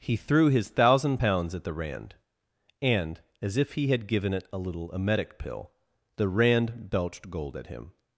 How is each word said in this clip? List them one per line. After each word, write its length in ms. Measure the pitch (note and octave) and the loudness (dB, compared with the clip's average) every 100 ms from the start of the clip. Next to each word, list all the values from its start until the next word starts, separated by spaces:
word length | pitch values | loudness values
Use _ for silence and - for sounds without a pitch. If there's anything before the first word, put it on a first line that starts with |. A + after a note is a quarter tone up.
He 120 | - | -2
threw 340 | A#2 - D3+ D#3 | -4 2 4 6
his 200 | C3 G2+ | 4 0
thousand 500 | - A#2+ C3+ C#3+ C3 | 4 6 6 2 0
pounds 400 | A#2 F#2+ E2+ F2+ | 2 2 0 -6
at 80 | |
the 80 | - | -6
Rand, 420 | D#2+ D#2 A#1+ G#1+ - _ _ _ _ _ _ | -6 -6 -8 -12 -20 _ _ _ _ _ _
and, 400 | C3+ G#2+ D#2+ D#2+ _ _ | 0 2 0 -8 _ _
as 140 | G#2 A2 | -4 -2
if 160 | C#3+ | -2
he 160 | - C#3 | 0 0
had 180 | B2 G#2 | 0 2
given 260 | G#2+ G2 | 0 0
it 140 | F#2+ - | -2 -4
a 40 | F#2+ | -6
little 360 | F#2 E2+ E2+ | -6 -6 -6
emetic 480 | F2+ G2 G#2+ E2+ - | -2 0 0 -2 -10
pill, 320 | - G#1+ - _ _ _ _ | -10 -10 -12 _ _ _ _
the 140 | - G2+ | -2 0
Rand 600 | F#2+ A#2+ A#2 A#2 A#2+ F#2 | 4 4 4 0 -6 -4
belched 400 | F#2+ F2 - F#2+ | -4 -4 -8 -10
gold 280 | F2 D2 C2 | -8 -8 -10
at 100 | A#1 | -12
him. 240 | A#1+ A#1+ _ _ | -12 -14 _ _